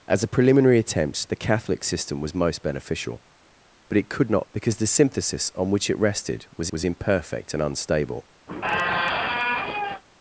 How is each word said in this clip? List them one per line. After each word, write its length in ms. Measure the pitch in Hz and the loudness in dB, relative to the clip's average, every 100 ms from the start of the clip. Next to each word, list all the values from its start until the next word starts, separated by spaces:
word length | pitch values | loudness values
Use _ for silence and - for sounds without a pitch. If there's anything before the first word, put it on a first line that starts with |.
| - | 0
As 160 | 95 | 0
a 40 | 110 | 2
preliminary 520 | - 127 139 131 117 | 4 6 8 8 6
attempt 500 | 110 - 73 - - | 4 0 0 -2 -6
the 60 | |
Catholic 480 | - - 110 - 92 | -6 0 0 0 -4
system 380 | - 87 - 71 | -2 -4 -4 -6
was 120 | 76 | -4
most 300 | 90 85 76 | 0 0 0
beneficial; 600 | 78 69 - - - 57 _ _ _ _ _ _ _ | -6 -6 -6 -6 -6 -10 _ _ _ _ _ _ _
but 100 | 101 | 0
it 100 | - | 0
could 220 | - 120 | -2 2
not 180 | 101 - | 2 0
because 260 | 107 120 107 | -2 -2 0
the 100 | 110 | 0
synthesis 640 | - 139 - - - - | 4 4 2 -4 -4 -6
on 160 | - 95 | -2 0
which 180 | 101 - | 0 0
it 100 | - | 2
rested 480 | 104 98 - 58 - - | 2 0 -6 -8 -8 -8
was 140 | 82 | -6
was 140 | 82 | -2
imperfect 680 | 90 87 - 95 - 57 - | -4 -2 0 0 0 -10 -6
and 80 | 78 | -2
unstable. 680 | 76 69 - 78 67 60 - _ - - - - - - - - 247 240 240 - - 415 403 403 _ _ | -2 -4 -2 0 0 -6 -12 _ -14 -8 -4 -2 -2 -2 -2 -4 -4 -4 -4 -4 -6 -8 -8 -10 _ _